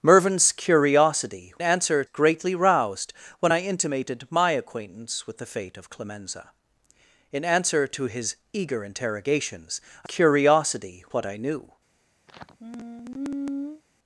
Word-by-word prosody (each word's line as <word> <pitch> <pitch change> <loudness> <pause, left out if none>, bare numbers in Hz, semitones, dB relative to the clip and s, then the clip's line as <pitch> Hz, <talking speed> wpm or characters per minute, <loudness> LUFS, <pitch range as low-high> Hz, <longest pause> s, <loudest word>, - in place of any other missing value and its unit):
Mervyn's 190 -1 +8
curiosity 145 - +3
answer 170 -4 +2
greatly 160 +6 +1
roused 175 - +2 0.3
when 175 -1 +3
I 165 +1 +3
intimated 140 -9 -4
my 170 0 +3
acquaintance 115 0 -7
with - - -13
the - - -11
fate - - -10
of - - -20
Clemenza. 105 -4 -12 0.8
In 140 +4 -5
answer 170 -4 +2
to 135 - -6
his 120 -3 -5 0.2
eager 170 - -5
interrogations, 105 - -4 0.2
I - - -18
curiosity 145 - +3
what 120 -4 -4
I 100 +1 -8
knew. 140 +8 -7
145 Hz, 110 wpm, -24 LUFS, 115-170 Hz, 0.8 s, Mervyn's